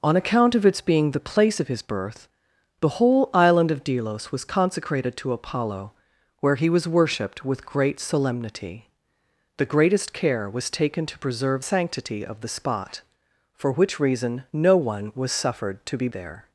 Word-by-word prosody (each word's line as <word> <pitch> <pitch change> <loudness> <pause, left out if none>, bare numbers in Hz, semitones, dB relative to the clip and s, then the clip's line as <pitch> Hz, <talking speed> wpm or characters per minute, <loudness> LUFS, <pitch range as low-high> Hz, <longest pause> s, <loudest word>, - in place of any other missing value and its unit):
On 155 +2 +4
account 240 +6 +4
of 220 -3 +2
its 195 -1 +5
being 155 -3 +3
the 145 - -2
place 210 +4 +2
of - - -2
his 125 -7 -5
birth, 100 +1 -8 0.5
the 160 -3 +1
whole 255 +2 +5
island 175 -2 +7
of 150 -3 -2
Delos 110 -6 -4
was 135 -2 -5
consecrated 150 -9 -1
to 130 - -3
Apollo, 105 -5 -6 0.5
where 140 0 +3
he 165 +3 +1
was 175 0 +2
worshipped 165 - +1
with 135 -1 -4
great 140 0 0
solemnity; 115 - -4 0.7
the - - -2
greatest 170 +7 +3
care 120 - -1
was 125 +4 -5
taken 155 +1 -1
to 150 - -10
preserve 135 0 -2
sanctity 170 - -3
of 110 0 -12
the - - -6
spot, - - -5 0.5
for 140 - -2
which 190 +3 +2
reason 130 -2 -1
no 180 +5 +6
one 105 - -3
was 130 0 -3
suffered 105 -5 -3
to 140 - -4
be 125 -1 -2
there. 90 -7 -13
140 Hz, 170 wpm, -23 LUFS, 120-170 Hz, 0.7 s, island